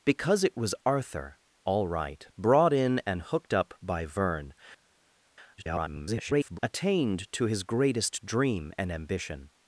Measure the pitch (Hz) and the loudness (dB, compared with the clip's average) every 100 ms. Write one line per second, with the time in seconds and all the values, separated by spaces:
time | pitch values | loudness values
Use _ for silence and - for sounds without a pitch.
0 | - 135 156 202 190 - 110 - 127 139 | 2 0 2 4 2 0 -4 0 0 0
1 | 123 80 69 - _ _ - 101 92 85 | -2 -8 -10 -16 _ _ 0 0 0 -2
2 | 73 71 - - 104 139 165 139 131 127 | -4 -8 -16 -2 4 6 6 4 2 2
3 | - 90 - 170 _ 98 - - 92 85 | 0 -4 -2 -4 _ 0 0 -6 -4 -4
4 | 80 98 95 80 71 - - - _ _ | -4 0 0 0 -6 -16 -20 -20 _ _
5 | _ _ _ - - - 85 82 76 73 | _ _ _ -20 -20 -12 -4 -2 -2 -6
6 | 76 113 - 147 - 85 113 - 190 190 | -4 -4 0 0 0 -4 -4 -2 0 2
7 | 123 92 95 - 117 107 92 113 139 117 | 2 0 -4 -2 0 0 -2 2 2 2
8 | - - 104 113 135 98 76 - 92 82 | -2 -6 -4 0 0 0 -4 -4 -4 -4
9 | 78 92 - 76 71 _ | -4 -4 -4 -10 -12 _